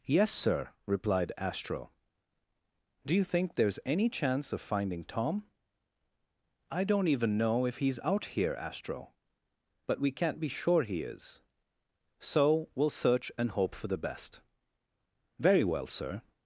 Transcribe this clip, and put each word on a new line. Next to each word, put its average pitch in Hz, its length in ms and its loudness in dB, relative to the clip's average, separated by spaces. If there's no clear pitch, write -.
"Yes, 190 260 2
sir," - 420 0
replied 95 520 0
Astro. 87 520 -6
"Do 151 100 2
you 196 80 4
think 175 320 -2
there's 104 300 2
any 190 240 0
chance 139 420 -2
of 98 100 -4
finding 98 420 -2
Tom?" 156 420 -4
"I 175 140 -2
don't 196 240 2
even 117 300 4
know 113 280 2
if 123 140 -2
he's 135 200 0
out - 260 0
here, 87 280 0
Astro. - 600 -8
But - 140 0
we 139 120 2
can't 160 280 -2
be 160 80 -4
sure 170 360 2
he 95 200 -4
is. - 380 -12
So 156 560 2
we'll 147 140 2
search 127 480 0
and 120 140 0
hope 95 240 0
for - 120 -8
the 95 100 0
best." 76 440 -8
"Very 165 240 4
well, 78 240 0
sir." 80 340 -6